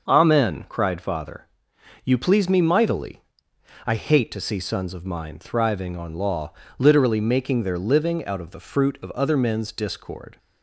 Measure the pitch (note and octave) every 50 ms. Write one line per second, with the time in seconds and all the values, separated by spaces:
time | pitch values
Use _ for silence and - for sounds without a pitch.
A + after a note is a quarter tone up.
0 | _ - C3+ D3 E3+ D#3+ D#3 D3 B2 G2 D#2 C2+ - - - - G#2+ F#2+ F2+ E2
1 | - - F2 D#2 D2+ - - - _ _ _ _ _ _ _ _ _ - - -
2 | _ - B2+ B2 - F3 G3 G#3+ F#3+ E3+ F#3+ F#3 E3+ D#3+ E3+ G#3 A#3 E3 G#2+ D#2
3 | B1+ G1+ - - _ _ _ _ _ _ _ _ _ _ - - - - A2+ G#2
4 | - - D#3 C#3 A2 - - G2 - - A2 F#2+ - - A#2 G2 F#2 F2 F#2 E2+
5 | F2 F#2 F2 E2+ D#2+ D#2 D2+ E2+ - - - A#2+ A2+ A2+ G#2+ F2+ F#2+ F2+ F2+ F2
6 | E2+ E2+ D#2+ E2 G2 G2+ F2+ D#2+ D2+ - _ - - - - - B2 D3 D3+ D3
7 | C3 A#2+ A2 G#2+ G#2+ A2+ B2 C3 B2+ - C3 A#2+ G#2 F#2+ F2+ F2 F#2 G#2+ C3+ D#3
8 | D3 E3+ E3+ E3+ - - G2 F#2 E2+ E2 - D#2+ - - - C#3 C3+ C#3 C#3 -
9 | - F2+ - A#2+ C#3 C#3 D#3 C3+ B2 A#2 A2 A2 A2+ G#2+ - - G#2+ G2 - -
10 | - - E2 - - - - _ _ _ _ _